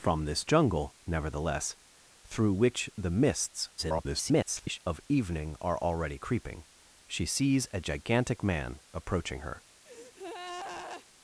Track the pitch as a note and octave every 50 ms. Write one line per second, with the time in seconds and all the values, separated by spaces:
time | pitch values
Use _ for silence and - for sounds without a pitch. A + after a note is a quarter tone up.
0 | - - E2+ D#2 D2+ D2 D2+ - - - D3 D#3+ D#3 A2+ F2+ D2+ D2 C#2+ - -
1 | - F#2 E2+ D#2+ D2 D#2 D2 D2 D#2+ E2 C#2 C#2+ - - - - - - - -
2 | - - - - - - - - A2 G#2 G2 F#2 A#2 B2 - - - - - -
3 | F#2 F2+ E2+ G#2 C#3+ C3 F2 - - - - - - - - - - D#2+ D#2 -
4 | - - C#2+ - - - D3 D3+ - - - - - - - - - F#2 D#2+ -
5 | - - C#3+ C#3 A2 F2 E2+ D#2 D2+ D#2 D2+ - - F2+ E2+ - - F2 E2+ E2
6 | E2 D2+ C#2+ C2+ - - B2 G#2+ - - - - - - - - - - - -
7 | - - - - F2+ D#2+ - - C3+ C#3 C3+ C3+ B2+ - - F#2 D#2+ - D2 C#2+
8 | - - A#2 A#2+ B2+ - B2 - - G2+ F2 D2+ C2 A#1+ C2 C#2 - - - E2
9 | - - G2+ F2 D#2+ - C2+ B1+ C2 C2+ - - - - - - - - B4 A#4
10 | A#4+ B4+ - - F#4+ E4+ A4+ F4+ F4+ F4+ F4 F4+ F#4+ G#4+ F4+ F4 - F4+ F4+ G#4
11 | - - - -